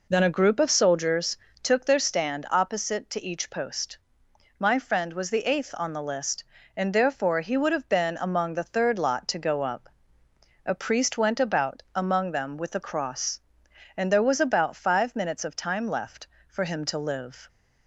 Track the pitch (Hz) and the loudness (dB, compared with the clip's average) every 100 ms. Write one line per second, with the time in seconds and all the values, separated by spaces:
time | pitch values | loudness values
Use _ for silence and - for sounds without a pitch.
0 | _ 180 185 165 190 220 302 - 196 170 | _ 4 4 6 4 4 2 6 6 4
1 | 165 165 170 - - - - 254 262 277 | 2 -2 -2 -8 -14 -12 0 0 4 2
2 | - 175 151 143 - 180 185 214 - 208 | 2 -2 -2 -4 0 0 2 -2 -4 -4
3 | - 214 180 170 - 170 139 - - - | -4 -8 -8 -8 -8 -6 -6 -6 -10 -12
4 | _ _ _ _ _ _ 202 254 - 196 | _ _ _ _ _ _ 0 0 0 -2
5 | 170 170 185 226 - 294 262 - 170 151 | -2 -6 -2 -2 0 -2 -4 -6 -6 -4
6 | 147 139 - - - - - - 190 202 | -4 -4 -6 -8 -12 -20 -12 -4 0 2
7 | 262 269 185 165 165 262 302 320 - 185 | 2 2 0 0 0 0 0 0 0 0
8 | 170 165 185 180 170 165 170 226 233 214 | 0 -2 -2 0 -2 -4 -4 0 0 2
9 | 147 123 - 175 156 147 135 120 - _ | 0 0 -4 -4 -2 -2 -2 -6 -12 _
10 | _ _ _ _ _ _ - 185 - 226 | _ _ _ _ _ _ -4 -4 0 0
11 | 262 - 214 226 247 175 135 - _ 190 | 0 2 0 2 2 2 0 -4 _ -4
12 | 190 185 185 151 135 147 170 190 - 160 | 0 0 0 -4 -4 -6 -6 -6 -4 -4
13 | 131 131 - - _ _ _ - - - | -4 -4 -6 -8 _ _ _ -20 -16 -4
14 | 185 202 233 269 294 202 156 160 185 180 | 2 4 4 2 2 4 2 0 0 2
15 | 240 226 170 156 160 - 175 196 226 135 | 0 -2 -4 -4 -8 -6 -6 -4 -2 -4
16 | 107 - - _ _ - 175 160 151 156 | -6 -14 -20 _ _ -6 -4 -4 -4 -4
17 | 147 135 127 127 - _ _ _ | -4 -6 -8 -16 -20 _ _ _